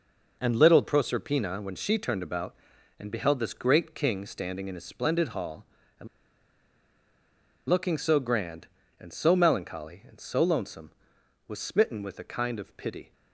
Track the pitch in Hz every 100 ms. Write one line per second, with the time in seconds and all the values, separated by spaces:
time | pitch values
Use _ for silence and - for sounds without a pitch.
0 | _ _ _ _ 123 117 165 160 110 147
1 | - 147 - 143 95 98 98 92 - 220
2 | 170 104 82 87 90 _ _ _ _ _
3 | 104 110 135 139 113 - 127 151 - -
4 | 139 98 98 - 92 92 98 90 - -
5 | 131 165 143 101 85 80 - _ _ _
6 | - _ _ _ _ _ _ _ _ _
7 | _ _ _ _ _ _ - 175 185 160
8 | - 151 120 117 87 82 - _ _ _
9 | 87 - 156 185 170 113 85 80 78 90
10 | - - - 127 175 147 98 - 78 _
11 | _ _ _ _ - 107 - 185 220 110
12 | 98 - 90 - 120 113 95 - 117 85
13 | - _ _